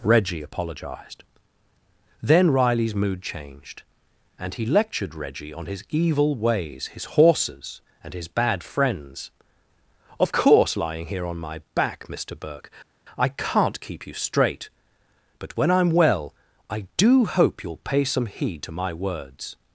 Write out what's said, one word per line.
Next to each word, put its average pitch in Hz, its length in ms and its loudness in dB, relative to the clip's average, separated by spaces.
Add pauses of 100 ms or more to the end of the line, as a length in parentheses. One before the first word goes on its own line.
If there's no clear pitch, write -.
Reggie 98 380 4
apologized. 78 800 -10 (960)
Then 160 300 6
Riley's 120 440 2
mood 98 260 0
changed, 71 640 -12 (560)
and 92 160 -6
he 113 100 -4
lectured 120 500 0
Reggie 76 380 -10
on 78 140 -8
his 95 240 -8
evil 151 440 2
ways: 101 520 -2
his - 180 -12
horses - 760 4 (220)
and 76 120 -12
his 85 120 -6
bad 113 360 0
friends. 80 640 -4 (920)
"Of 165 140 2
course, - 460 4
lying 82 300 -4
here 90 200 -4
on 87 100 -4
my 80 260 -8 (120)
back, 135 340 -4
Mister - 280 -10
Burke, 76 340 -12 (480)
I 131 80 2
can't - 540 -2
keep - 260 -12
you - 60 -14
straight; - 560 -2 (720)
but - 160 -8
when 143 140 2
I'm 180 200 4
well, 123 420 4 (360)
I 104 180 -6 (100)
DO 247 280 6
hope 165 400 2
you'll 82 180 -8
pay 139 220 0
some 123 220 0
heed 95 360 -4
to - 100 -10
my 90 220 -4
words." 80 640 -6 (180)